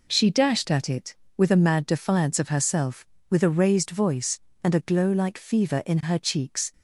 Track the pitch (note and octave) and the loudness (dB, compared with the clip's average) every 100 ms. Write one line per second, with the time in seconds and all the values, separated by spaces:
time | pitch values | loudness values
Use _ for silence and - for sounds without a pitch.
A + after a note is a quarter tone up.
0 | _ - G#3+ B3+ C#4 A#3 - D3 - B2+ | _ 0 2 4 2 0 -2 -2 -2 -8
1 | - - - - F#3 F#3+ E3+ D#3+ D3+ D#3+ | -8 -20 -16 -2 2 4 4 2 0 -4
2 | - F#3+ D3 - D3 D3 - F3 C3+ - | 0 0 0 -2 -2 -2 -2 -2 -2 -6
3 | - - _ F3 F3 D#3 F#3+ G3 - F3 | -18 -20 _ 0 2 2 2 2 -2 -2
4 | G#3 B2+ - - - _ F3+ E3+ - F3+ | -2 -2 -6 -10 -14 _ 0 0 0 0
5 | F#3+ F#3+ F#3 - - A3+ F#3+ C#3 - E3 | 2 0 -2 -6 -4 -2 0 -2 -2 -2
6 | D3+ E3+ - D#3+ C3 - - _ | -2 -4 -2 -4 -6 -6 -8 _